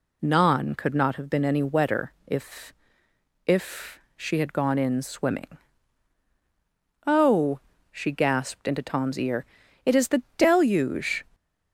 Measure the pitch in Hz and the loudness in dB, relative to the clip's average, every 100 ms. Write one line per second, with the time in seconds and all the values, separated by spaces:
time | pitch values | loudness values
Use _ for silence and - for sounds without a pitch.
0 | _ _ 151 156 180 139 143 143 143 147 | _ _ 2 4 4 2 -2 -4 -4 0
1 | 139 135 143 147 143 147 139 156 147 - | -2 -2 -4 -2 0 0 0 0 0 -2
2 | - _ - 139 - - - _ _ _ | -6 _ -6 -6 -6 -20 -20 _ _ _
3 | _ _ _ _ - 185 - - - - | _ _ _ _ 0 0 -2 -16 -18 -20
4 | _ _ - 147 147 147 139 135 131 127 | _ _ -6 -4 -2 -2 0 0 0 -2
5 | 131 - 139 - - - _ _ _ _ | -6 -4 -4 -4 -8 -20 _ _ _ _
6 | _ _ _ _ _ _ _ _ _ _ | _ _ _ _ _ _ _ _ _ _
7 | - 302 302 196 147 139 _ _ _ - | 0 4 6 4 0 -4 _ _ _ -6
8 | - 143 143 131 131 - - 139 - 135 | -6 0 2 2 -2 -8 -6 -4 -4 -4
9 | 131 127 127 120 - _ _ _ - 262 | -2 -2 -4 -4 -6 _ _ _ 0 2
10 | 247 277 - - 330 349 277 190 131 80 | 2 -2 -4 2 4 4 4 2 0 -4
11 | - - - _ _ _ _ | -6 -6 -8 _ _ _ _